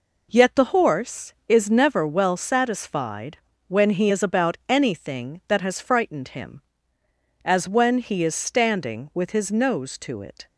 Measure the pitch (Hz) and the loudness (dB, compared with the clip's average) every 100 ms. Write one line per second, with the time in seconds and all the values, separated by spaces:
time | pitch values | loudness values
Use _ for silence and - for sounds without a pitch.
0 | _ _ _ 226 247 - 254 381 320 160 | _ _ _ 4 4 4 2 4 4 2
1 | 240 - - _ - 226 208 226 294 208 | -4 -12 -16 _ 2 2 4 4 4 2
2 | 156 160 190 180 - 262 254 196 - 151 | 0 0 0 0 -2 -2 -2 -4 -6 -6
3 | 120 104 123 - _ _ _ 190 208 185 | -6 -8 -12 -16 _ _ _ 2 2 4
4 | 208 202 202 185 170 - - 262 269 165 | 0 2 0 0 0 -4 -2 0 0 -2
5 | - 131 123 165 _ 202 185 - - 240 | -8 -8 -10 -14 _ -2 -2 -8 -2 -2
6 | 226 151 127 139 76 - _ _ _ _ | -2 -8 -10 -12 -12 -16 _ _ _ _
7 | _ _ _ _ 160 185 185 220 240 247 | _ _ _ _ -2 -2 0 2 2 2
8 | 233 190 165 - - 254 226 202 127 110 | -2 -2 -2 -4 -4 0 0 0 -4 -10
9 | 143 175 180 214 196 214 269 180 131 - | -8 -6 -2 -4 -2 0 0 -2 -6 -12
10 | - 113 90 - - | -10 -10 -10 -16 -20